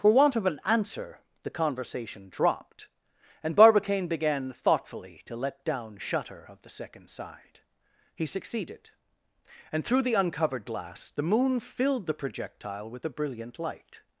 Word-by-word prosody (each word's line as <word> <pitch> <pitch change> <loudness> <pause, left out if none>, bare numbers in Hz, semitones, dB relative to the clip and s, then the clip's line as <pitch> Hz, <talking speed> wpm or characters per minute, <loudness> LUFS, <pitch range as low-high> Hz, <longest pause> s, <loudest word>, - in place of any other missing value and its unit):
For 210 - +8
want 270 +4 +7
of 215 -5 +1
an 155 -6 0
answer 220 - 0 0.2
the - - -6
conversation 125 - -3
dropped, - - -1 0.6
and 160 +1 -2
Barbicane 200 -3 +8
began 150 -5 -1
thoughtfully - - -1
to 115 - -9
let 135 +3 -5
down 115 -9 -4
shutter - - -3
of - - -20
the - - -9
second - - -4
side. - - -4 0.6
He 160 - -2
succeeded; 415 - -2 0.8
and 155 0 -2
through 255 +2 +4
the 250 -3 +1
uncovered 160 - 0
glass 90 0 -5
the - - -3
moon 245 - +3
filled 255 -3 -1
the 155 - 0
projectile 105 -7 -7
with 125 +5 -11
a 160 - -2
brilliant 120 -4 -6
light. 165 -2 -8
160 Hz, 150 wpm, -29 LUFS, 130-220 Hz, 0.8 s, For